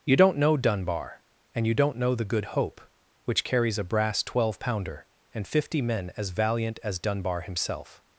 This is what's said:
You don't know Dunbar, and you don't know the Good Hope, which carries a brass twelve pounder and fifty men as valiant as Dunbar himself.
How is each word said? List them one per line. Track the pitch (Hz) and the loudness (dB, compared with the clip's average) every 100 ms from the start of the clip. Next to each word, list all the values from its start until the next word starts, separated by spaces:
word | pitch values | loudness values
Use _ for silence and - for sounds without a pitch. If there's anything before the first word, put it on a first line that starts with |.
You | - | 4
don't | 139 185 143 | 6 6 6
know | 147 151 | 2 4
Dunbar, | 120 101 90 85 67 - _ _ _ | 2 0 -2 -4 -6 -14 _ _ _
and | 117 113 | -2 0
you | |
don't | 113 143 | 2 2
know | 123 123 | 2 0
the | 120 | 0
Good | 104 110 | 0 -2
Hope, | - 147 92 - - _ _ _ | 0 -2 -2 -6 -20 _ _ _
which | - 117 | -4 -4
carries | - 123 117 107 | 0 2 2 0
a | |
brass | 92 107 107 107 | 0 0 2 -2
twelve | - 127 110 110 | -2 0 0 0
pounder | - 110 87 76 - _ _ | -4 -2 -4 -8 -16 _ _
and | 110 98 | -8 -2
fifty | 151 - 151 | -2 0 -2
men | 117 110 92 - | 0 -2 -4 -6
as | 98 | -4
valiant | 90 110 117 113 113 | 0 0 0 -2 -4
as | 110 92 | -6 -4
Dunbar | 107 101 92 87 | -2 -2 -2 -4
himself. | 85 90 - 78 - - _ | -4 -6 -4 -6 -10 -20 _